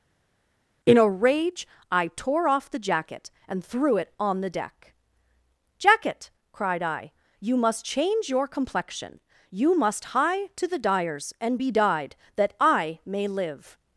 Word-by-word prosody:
In 240 - +9
a 220 -2 +8
rage 290 - +1 0.2
I 180 -2 +2
tore 300 +4 0
off 275 0 +1
the 285 - -6
jacket, 160 -6 -3 0.2
and 185 -3 -6
threw 255 +2 +1
it 175 - -4
on 195 -2 -1
the 190 - -3
deck. 170 -2 -10 0.8
"Jacket," 430 +3 +4 0.2
cried 180 -4 -3
I, 155 -2 -5 0.3
"you 235 +5 -1
must 225 -2 +1
change 375 - -1
your 260 +2 0
complexion! 270 -3 -6 0.3
you 280 - +3
must 215 - +1
hie 350 +9 +2
to 360 - -3
the 360 -1 -3
dyers 175 - -1
and 240 +2 -1
be 260 0 -2
dyed, 200 - +1 0.2
that 205 -1 +1
I 220 - +3
may 200 +1 -3
live. 185 -8 -7
225 Hz, 150 wpm, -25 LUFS, 185-280 Hz, 0.8 s, In